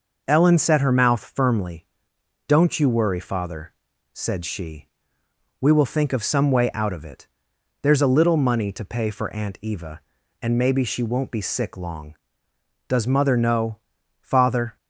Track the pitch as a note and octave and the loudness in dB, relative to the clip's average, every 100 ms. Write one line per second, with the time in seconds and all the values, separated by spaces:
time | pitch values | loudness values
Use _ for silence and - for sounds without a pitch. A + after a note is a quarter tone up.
0 | _ _ - D#3 F3+ F3 - D3+ C#3 B2+ | _ _ 0 4 6 4 4 2 4 4
1 | B2 A#2+ - - C3 A2+ F2+ E2 _ _ | 4 2 -2 0 2 2 -2 -10 _ _
2 | _ _ _ _ - D3 F3 - C#3+ A#2 | _ _ _ _ 0 2 4 2 0 2
3 | G#2+ F2+ - F#2+ F2 D#2+ D#2 _ _ _ | 0 -2 -4 -4 -4 -8 -12 _ _ _
4 | _ - - F#2+ E2+ - E2 D2+ _ _ | _ -10 -6 -4 -6 -8 -8 -10 _ _
5 | _ _ _ _ _ _ C#3 D3+ C#3 D#3 | _ _ _ _ _ _ 2 2 2 0
6 | D3 B2 - D3 C#3+ B2+ A#2+ - G#2+ F2 | -2 -2 -2 0 2 2 0 -2 -4 -6
7 | D2+ C2+ - _ _ _ _ _ C#3+ D3 | -10 -16 -20 _ _ _ _ _ 2 4
8 | C3+ C3 E3+ D#3+ C3 A#2 G2+ - G2+ A#2+ | 4 4 4 2 2 0 -2 -6 -8 -4
9 | A2 - A2 G#2+ G#2 F#2 A2 G2 D#2+ D#2 | -4 -4 -6 -4 -8 -6 -8 -6 -8 -14
10 | _ _ _ _ A#2+ A#2+ B2+ C3+ B2 - | _ _ _ _ -2 0 0 0 -2 -4
11 | A2+ B2 B2+ A2 - - A2 - F2 D#2+ | -4 -4 -4 -6 -6 -6 -6 -6 -8 -8
12 | D2+ D2+ _ _ _ _ _ _ _ B2+ | -12 -18 _ _ _ _ _ _ _ -2
13 | A2 C3+ C#3 B2 A#2 A#2 A2+ A2 _ _ | 0 0 2 2 2 0 -2 -6 _ _
14 | _ _ _ C3 B2+ A#2+ A#2 _ | _ _ _ 2 2 0 -6 _